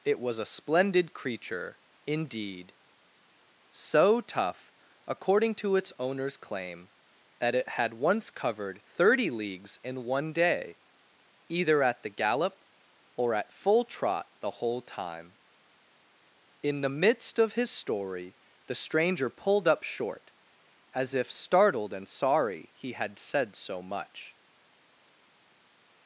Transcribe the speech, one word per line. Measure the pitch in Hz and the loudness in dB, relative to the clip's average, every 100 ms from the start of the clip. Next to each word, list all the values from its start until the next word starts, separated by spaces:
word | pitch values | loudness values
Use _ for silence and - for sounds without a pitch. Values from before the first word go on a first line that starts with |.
It | 147 143 | 0 0
was | 123 113 | 0 -2
a | 104 | -4
splendid | - - 160 196 180 165 | -4 2 4 6 2 0
creature, | - 135 113 - 90 90 - _ _ - | -6 -6 -6 -6 -8 -8 -12 _ _ -4
indeed, | 156 156 113 101 92 90 _ _ _ _ _ _ _ _ _ _ | -4 -4 -6 -8 -10 -14 _ _ _ _ _ _ _ _ _ _
so | - - 151 190 233 | -6 2 6 6 4
tough, | - 135 92 - - _ _ _ | 0 -4 -4 -6 -20 _ _ _
according | - 135 - 202 226 | -10 -4 2 2 2
to | 214 208 | -2 0
its | 190 190 - | 0 -2 -6
owner's | 127 135 135 - | -4 -4 -6 -6
claim, | - 98 90 87 90 _ _ _ _ _ | -8 -8 -6 -10 -16 _ _ _ _ _
that | 120 | 0
it | 123 - | 0 -2
had | - 117 | -2 -2
once | 113 147 220 - | 0 0 2 -2
covered | - 131 107 98 92 | -4 -4 -4 -8 -8
thirty | - - 185 247 202 | -12 4 4 4 0
leagues | 117 104 92 101 - | -2 -4 -6 -10 -8
in | 127 131 | -8 -8
one | 120 135 156 | -2 -2 -2
day, | 156 175 131 85 85 _ _ _ _ _ _ _ | 0 2 0 -4 -14 _ _ _ _ _ _ _
either | 170 156 151 | 0 4 4
at | 127 120 | 4 0
the | 107 | -8
gallop | 101 107 123 185 - _ _ _ _ _ | -2 0 2 0 -4 _ _ _ _ _
or | - 120 | -2 0
at | 107 - | 0 -4
full | - 190 220 | -2 4 4
trot | 240 - 117 87 - _ | 2 -2 0 0 -6 _
the | 104 - | -8 -4
whole | 120 120 | -4 -4
time. | - - 92 82 85 _ _ _ _ _ _ _ _ _ _ _ _ _ | -8 -8 -8 -10 -14 _ _ _ _ _ _ _ _ _ _ _ _ _
In | 147 143 | -4 -2
the | 139 | -2
midst | 143 196 254 - - | 2 2 4 0 2
of | 220 | 2
his | 233 240 | 2 0
story | - - 107 98 90 90 _ _ _ | -2 0 -2 -2 -6 -10 _ _ _
the | - | -4
stranger | 123 - 160 175 175 123 | 0 2 2 0 0 -4
pulled | - - 202 170 | -2 0 2 4
up | 143 | 2
short, | - - 104 - - _ _ _ _ _ _ | -2 -6 -6 -6 -16 _ _ _ _ _ _
as | 127 131 | -4 0
if | 131 123 | 0 0
startled | - - 180 208 131 104 | -2 4 6 6 2 -6
and | 95 98 | -8 -6
sorry | - 135 151 120 85 - | 0 2 2 2 -4 -12
he | - 131 | -12 -10
had | 117 104 101 | -6 -6 0
said | - 147 113 | 0 2 0
so | - - 92 | -2 -4 -4
much. | 92 98 - - - _ _ _ _ _ _ _ _ _ _ _ _ _ _ _ _ _ | -6 -8 -8 -14 -18 _ _ _ _ _ _ _ _ _ _ _ _ _ _ _ _ _